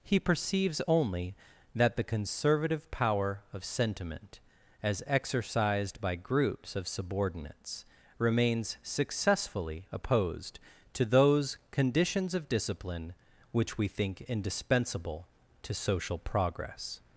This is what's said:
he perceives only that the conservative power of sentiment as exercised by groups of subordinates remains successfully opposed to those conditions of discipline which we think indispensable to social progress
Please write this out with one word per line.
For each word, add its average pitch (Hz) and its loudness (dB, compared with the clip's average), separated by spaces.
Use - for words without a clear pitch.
he 196 2
perceives 185 0
only 95 2
that 117 4
the 120 -2
conservative 151 0
power 98 0
of 98 -10
sentiment 101 -4
as 104 0
exercised 107 0
by 90 -2
groups 117 -2
of 92 -4
subordinates 92 -6
remains 117 2
successfully 95 -2
opposed 85 0
to 131 0
those 139 6
conditions 165 2
of 165 -4
discipline 87 -4
which 113 0
we 104 2
think 95 -2
indispensable 98 -2
to - -6
social 90 -2
progress - -2